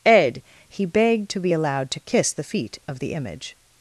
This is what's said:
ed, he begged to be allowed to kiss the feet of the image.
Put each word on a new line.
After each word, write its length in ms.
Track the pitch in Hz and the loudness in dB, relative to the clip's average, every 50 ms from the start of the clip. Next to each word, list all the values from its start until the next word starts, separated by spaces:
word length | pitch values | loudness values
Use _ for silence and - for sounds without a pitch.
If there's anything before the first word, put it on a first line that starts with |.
| _ | _
ed, 360 | 233 226 208 156 123 131 135 - _ - - _ | 8 8 8 6 4 -2 -6 -16 _ -20 -20 _
he 160 | _ - - 196 | _ -6 -6 -6
begged 460 | 175 - 214 226 233 233 220 202 - | 0 2 2 4 4 2 0 -2 -6
to 100 | - 202 | -6 -4
be 140 | 175 180 | 0 0
allowed 400 | 165 160 156 147 135 139 135 127 | 0 0 0 -2 -2 -2 -4 -6
to 80 | - 151 | -8 -12
kiss 320 | _ - - 220 170 - | _ 0 0 0 0 0
the 120 | - - | -4 -6
feet 360 | 147 - - 202 120 104 - - _ | -8 -4 -4 -4 -4 -6 -10 -14 _
of 120 | - 139 127 | -14 -10 -8
the 160 | 147 - - | -8 -6 -6
image. 420 | 156 131 98 80 - - - - _ _ _ _ _ | -6 -8 -8 -10 -12 -14 -16 -18 _ _ _ _ _